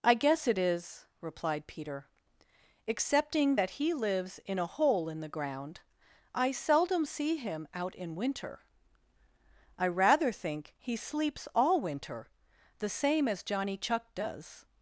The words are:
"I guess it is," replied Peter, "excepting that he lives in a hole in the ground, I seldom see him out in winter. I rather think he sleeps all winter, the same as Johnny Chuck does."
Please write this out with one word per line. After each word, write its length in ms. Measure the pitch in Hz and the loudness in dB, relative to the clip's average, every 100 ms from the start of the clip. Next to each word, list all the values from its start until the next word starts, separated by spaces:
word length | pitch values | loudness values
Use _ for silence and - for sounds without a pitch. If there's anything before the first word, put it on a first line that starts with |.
"I 120 | 233 | 6
guess 320 | 240 285 320 - | 6 4 4 2
it 100 | 190 | 2
is," 480 | 180 175 - - - _ | 2 0 -4 -18 -20 _
replied 460 | 165 - 165 151 - | -12 -4 -4 -4 -6
Peter, 400 | - 151 139 - _ _ _ _ _ _ _ - | -12 -8 -10 -12 _ _ _ _ _ _ _ -8
"excepting 680 | 226 - 285 294 311 277 | -4 2 2 2 2 2
that 280 | 262 185 - | 2 0 -2
he 100 | 302 | -2
lives 460 | 311 214 190 185 - | 0 0 0 -4 -12
in 120 | - 190 | -6 -2
a 100 | 170 | -2
hole 420 | - 302 196 160 | 2 2 4 0
in 100 | 160 | -6
the 160 | 156 | -6
ground, 460 | 156 143 135 143 170 _ _ _ _ _ | -4 -4 -6 -10 -14 _ _ _ _ _
I 200 | - 254 | -2 -2
seldom 520 | 254 - 302 349 359 | -2 2 4 4 0
see 320 | 302 - 294 320 | 0 -2 -2 -2
him 320 | 233 156 160 | -4 -6 -6
out 220 | 180 180 - | -6 -6 -6
in 180 | 175 | -8
winter. 460 | 160 254 277 - - _ _ _ _ _ _ _ _ _ _ _ - | -2 -2 -4 -10 -12 _ _ _ _ _ _ _ _ _ _ _ -2
I 120 | 185 | 0
rather 440 | 175 190 302 294 | 4 6 6 4
think 440 | - 165 151 - _ | 0 -4 -4 -8 _
he 180 | - - | -6 -6
sleeps 520 | - 302 302 - - - | -4 -2 -2 -2 -2 2
all 240 | 285 359 | 4 2
winter, 480 | 185 143 - 117 113 _ _ _ _ _ | 0 -6 -8 -10 -10 _ _ _ _ _
the 120 | 208 | -6
same 380 | - 285 311 269 | 0 2 2 2
as 140 | 196 | -2
Johnny 340 | - 196 196 196 | -4 -2 -2 -4
Chuck 380 | - 226 _ | -2 -2 _
does." 520 | - 220 - 165 - _ _ | -6 -6 -6 -14 -20 _ _